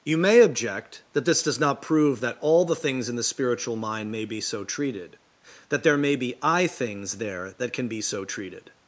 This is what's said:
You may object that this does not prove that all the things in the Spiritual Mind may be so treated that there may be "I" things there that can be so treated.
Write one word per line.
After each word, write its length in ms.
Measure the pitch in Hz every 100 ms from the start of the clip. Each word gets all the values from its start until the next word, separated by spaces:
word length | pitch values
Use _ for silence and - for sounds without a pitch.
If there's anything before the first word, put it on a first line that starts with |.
You 140 | - 160
may 240 | 185 233
object 640 | 214 131 113 98 - - _
that 120 | 147
this 180 | 147 160
does 160 | 156 -
not 220 | 151 139
prove 420 | - 156 151 120
that 160 | 120 -
all 240 | 151 165
the 120 | 175
things 340 | 156 147 131 117
in 80 | 120
the 60 |
Spiritual 520 | 113 - 127 120 -
Mind 360 | 113 110 110 107
may 140 | 110
be 140 | 107 110
so 240 | - 107
treated 540 | 98 - 143 101 85 - _ _ - - _
that 140 | 143
there 140 | 156 147
may 180 | 143
be 200 | 143 123 -
"I" 260 | 147 175 180
things 500 | - 120 101 98 98
there 360 | 107 90 95 -
that 160 | 123
can 140 | - 120
be 140 | 110
so 220 | 107 104
treated. 480 | 98 - 95 87 - _